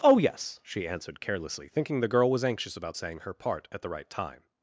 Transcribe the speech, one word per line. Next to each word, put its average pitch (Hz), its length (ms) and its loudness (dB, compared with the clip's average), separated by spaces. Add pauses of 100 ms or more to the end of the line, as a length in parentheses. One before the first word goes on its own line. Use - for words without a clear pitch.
"Oh, 277 140 10
yes," - 460 0
she 92 240 -6
answered 82 320 -6
carelessly, 80 480 -4
thinking 151 320 -2
the 117 80 2
girl 123 240 4
was 127 120 0
anxious 123 320 -4
about 85 220 -8
saying 82 260 -8
her 95 120 -10
part 90 400 -6
at 98 100 -10
the 90 60 -8
right 78 200 -8
time. 69 340 -8 (200)